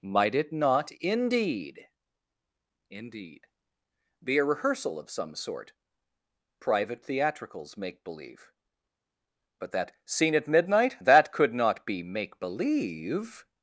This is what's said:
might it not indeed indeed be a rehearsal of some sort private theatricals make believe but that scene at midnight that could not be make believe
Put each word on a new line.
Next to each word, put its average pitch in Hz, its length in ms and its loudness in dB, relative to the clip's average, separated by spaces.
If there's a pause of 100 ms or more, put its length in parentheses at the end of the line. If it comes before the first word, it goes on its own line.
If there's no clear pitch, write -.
might 101 320 2
it 151 180 0
not 147 420 2
indeed 202 920 -2 (1000)
indeed 104 580 -16 (720)
be 143 160 2
a 143 60 6
rehearsal 147 560 0
of 73 100 -14
some 80 260 -6
sort - 360 -8 (880)
private 107 460 0
theatricals 135 720 -4
make 92 240 -10
believe 76 500 -16 (1080)
but 90 120 -10
that 92 220 -4 (120)
scene 160 280 0
at 151 140 2
midnight 190 520 2
that 151 340 8
could 135 220 2
not 117 320 0
be 92 160 -4
make 92 360 -8
believe 131 1080 -6 (160)